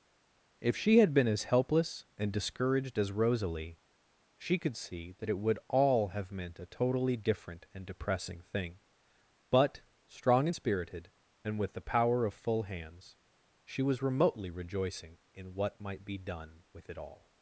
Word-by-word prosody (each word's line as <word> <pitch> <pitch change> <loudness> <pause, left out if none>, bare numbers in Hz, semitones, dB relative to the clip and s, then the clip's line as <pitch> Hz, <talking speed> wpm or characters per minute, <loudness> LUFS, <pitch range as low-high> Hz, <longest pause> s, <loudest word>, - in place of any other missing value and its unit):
If 120 - +1
she 220 +2 +7
had 205 -11 +8
been 135 -5 +6
as 105 -1 +1
helpless 155 +6 +2
and 105 -1 -2
discouraged 130 +4 -1
as 100 -2 +1
Rosalie 95 -7 -1 0.6
she 180 +1 0
could 155 -9 -3
see 90 -2 -9
that 110 +3 -5
it 95 - -1
would 110 +2 +1
all 130 -6 +4
have 95 0 -7
meant 90 -3 -9
a 90 - -10
totally 125 +3 0
different 100 -5 -3
and 95 -1 -12
depressing 90 -1 -4
thing, 90 0 -6 0.7
but, - - +4 0.2
strong 125 +4 +3
and 170 - +1
spirited, 90 - -4 0.3
and 105 0 -3
with 100 - -2
the - - -9
power 120 0 +3
of 100 - -2
full 110 +1 -2
hands, 90 -2 -12 0.5
she 135 - -4
was 135 -2 +1
remotely 130 -7 +2
rejoicing 90 -1 -6 0.2
in 95 -1 -14
what 100 +3 -3
might 100 -1 -9
be 100 0 -7
done 80 -3 -11
with - - -19
it - - -11
all. - - -14
105 Hz, 165 wpm, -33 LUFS, 90-125 Hz, 0.7 s, had